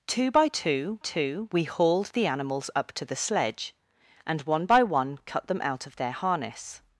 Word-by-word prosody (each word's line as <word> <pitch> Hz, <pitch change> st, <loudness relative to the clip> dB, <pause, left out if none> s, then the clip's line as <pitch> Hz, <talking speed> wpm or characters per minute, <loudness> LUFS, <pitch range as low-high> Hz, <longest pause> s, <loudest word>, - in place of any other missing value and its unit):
Two 255 Hz, +2 st, +1 dB
by 310 Hz, +1 st, +7 dB
two 170 Hz, -, -1 dB
two 165 Hz, +3 st, -3 dB
we 170 Hz, -2 st, +2 dB
hauled 170 Hz, +5 st, +2 dB
the 230 Hz, -4 st, 0 dB
animals 135 Hz, -2 st, -3 dB
up -, -, -1 dB
to -, -, -6 dB
the -, -, -7 dB
sledge -, -, -1 dB, 0.5 s
and 160 Hz, -2 st, -2 dB
one 155 Hz, +3 st, 0 dB
by 245 Hz, +3 st, +8 dB
one 140 Hz, -, 0 dB
cut -, -, -5 dB
them 185 Hz, 0 st, -2 dB
out 135 Hz, 0 st, -3 dB
of 140 Hz, -, -19 dB
their 125 Hz, -2 st, -3 dB
harness. 180 Hz, +6 st, -4 dB
165 Hz, 190 wpm, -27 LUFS, 140-205 Hz, 0.5 s, by